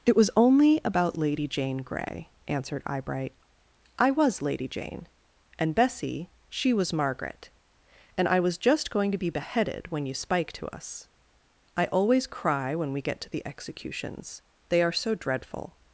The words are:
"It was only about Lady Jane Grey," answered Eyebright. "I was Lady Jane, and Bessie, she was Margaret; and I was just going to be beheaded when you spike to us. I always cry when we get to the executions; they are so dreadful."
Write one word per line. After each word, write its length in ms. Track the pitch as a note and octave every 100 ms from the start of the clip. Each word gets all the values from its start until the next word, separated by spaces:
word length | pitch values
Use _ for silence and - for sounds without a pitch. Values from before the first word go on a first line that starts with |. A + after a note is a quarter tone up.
"It 100 | -
was 160 | A3+ G3+
only 460 | - B3 C4+ D4 D#4
about 340 | - F3+ F3 -
Lady 300 | D3+ D3 C#3+
Jane 300 | - C3+ C3
Grey," 520 | C3 - - - E3 _ -
answered 340 | C#3+ C3+ C#3
Eyebright. 500 | - C#3 C3+ C3+ C3 _ _ _ _ _ _ -
"I 100 | B3+
was 300 | C#4 D4 F3+
Lady 260 | C#3+ C#3+ C3
Jane, 400 | - - - - _ _ _ _ -
and 160 | D#3+
Bessie, 560 | D#3 B3 - C3+ B2+ F3+ _ _
she 240 | - C4
was 180 | A3+ F3+
Margaret; 600 | D#3 C#3 C3 - - - _ _ _ _ _ _ -
and 100 | F3+
I 140 | F#3
was 180 | F3+ E3+
just 320 | A#3 D4+ -
going 220 | G#3 G3+
to 60 | F#3+
be 120 | F3
beheaded 640 | D3+ - A#3 G#3 - -
when 140 | D#3 C#3
you 80 |
spike 380 | C3+ - F3+ D#3
to 140 | - -
us. 400 | - - - - _ _ _ _ _ _ -
I 100 | A#3
always 380 | F#3 G#3 B3+ B3+
cry 500 | - E3+ C#3 C3 D#3+
when 160 | D3
we 80 | C#3
get 180 | C#3 -
to 80 | -
the 160 | - -
executions; 960 | - - - - - - - - - _ _ _
they 120 | E3+
are 100 | E3+
so 240 | - A3+ G#3+
dreadful." 600 | - C3+ - - - _ _